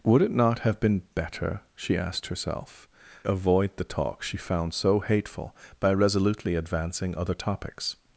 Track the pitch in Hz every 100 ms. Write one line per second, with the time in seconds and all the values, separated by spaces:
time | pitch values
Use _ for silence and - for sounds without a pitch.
0 | 110 123 185 147 117 117 117 101 110 101
1 | - - 82 - 87 101 _ - - 87
2 | 87 - - 87 - - - - - _
3 | - - - 95 95 92 98 - 85 -
4 | 69 - - - - 90 85 - 98 104
5 | 98 107 - - - _ - - 98 98
6 | 101 101 98 104 - 85 82 85 82 -
7 | 92 85 90 90 - 98 - - - -
8 | _